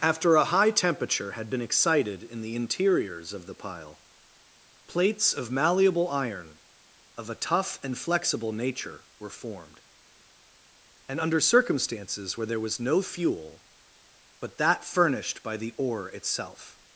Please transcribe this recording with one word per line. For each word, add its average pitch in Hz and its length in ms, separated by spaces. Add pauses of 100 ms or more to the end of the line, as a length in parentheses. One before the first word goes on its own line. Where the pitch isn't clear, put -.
After 160 340
a 151 100
high 202 260
temperature 127 640
had 113 140
been 123 140
excited 113 600
in 113 180
the 113 140
interiors 113 800
of 92 120
the 92 80
pile, 85 460 (880)
plates 196 440
of 120 200
malleable 170 580
iron 117 480 (580)
of 110 140
a 113 60
tough - 480
and 131 120
flexible 143 560
nature 110 520 (160)
were 104 100
formed, 90 520 (1300)
and 139 120
under 160 240
circumstances 117 960
where 113 100
there 110 140
was 110 200
no 135 220
fuel 92 600 (760)
but 113 200
that 160 260
furnished 147 560
by 110 160
the 113 200
ore 113 320
itself." - 720 (160)